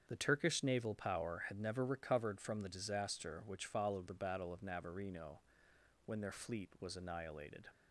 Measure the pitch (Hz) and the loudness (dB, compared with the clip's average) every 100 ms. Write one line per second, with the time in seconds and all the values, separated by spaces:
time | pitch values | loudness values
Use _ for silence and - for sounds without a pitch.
0 | - 113 - 143 170 - 139 127 113 101 | -6 2 4 6 6 4 4 4 2 0
1 | 110 90 82 85 - 101 110 117 127 135 | 0 2 2 -2 -4 -2 0 2 2 0
2 | - 127 110 98 - 107 98 92 101 101 | 4 4 4 -2 -2 -2 -2 -4 0 0
3 | 101 - 87 80 101 98 - 110 104 98 | 0 -2 -4 -6 -6 -6 -2 2 4 2
4 | 90 92 95 92 87 87 95 87 87 90 | -2 -2 0 0 0 -2 -2 -2 -2 -4
5 | 98 87 78 73 - - - - - _ | -4 -4 -8 -10 -18 -20 -20 -20 -20 _
6 | - 107 101 - - 117 90 - 92 92 | -4 -2 -2 -4 -2 -2 -4 -6 -6 -4
7 | 90 85 82 76 73 - - - - | -2 -2 -2 -6 -8 -10 -14 -20 -20